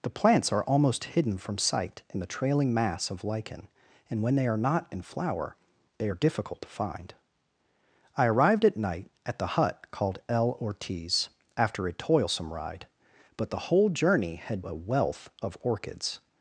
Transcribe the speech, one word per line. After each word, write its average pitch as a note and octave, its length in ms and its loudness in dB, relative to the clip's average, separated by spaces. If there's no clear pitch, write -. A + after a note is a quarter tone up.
The - 60 -2
plants - 420 4
are G#2 120 2
almost C#3 400 4
hidden B2 340 0
from G2+ 220 -6
sight - 500 -2
in - 100 -4
the F2+ 120 -6
trailing C#3 420 0
mass - 380 0
of F#2+ 120 -8
lichen, G#2+ 440 -6
and A2 140 0
when B2 120 4
they C3+ 120 2
are A2 100 2
not C#3+ 340 0
in F2+ 120 -6
flower A2 520 -4
they G#2+ 100 0
are G2 80 0
difficult - 460 -2
to - 80 -14
find. F#2 440 -6
I B2+ 120 4
arrived D#3+ 360 4
at G#3 140 4
night F#2+ 340 -4
at - 140 -6
the F#2 180 -4
hut - 340 0
called G2 280 -4
El A#2 220 2
Ortiz, F#2 680 -4
after A2 280 0
a F2+ 80 -2
toilsome F2 600 0
ride, D#2+ 340 -10
but G#2+ 140 -6
the - 180 -6
whole G3+ 220 4
journey D3+ 480 2
had F#2+ 260 -6
a F#2 100 -8
wealth F2+ 560 -2
of F#2+ 180 -6
orchids. - 600 -4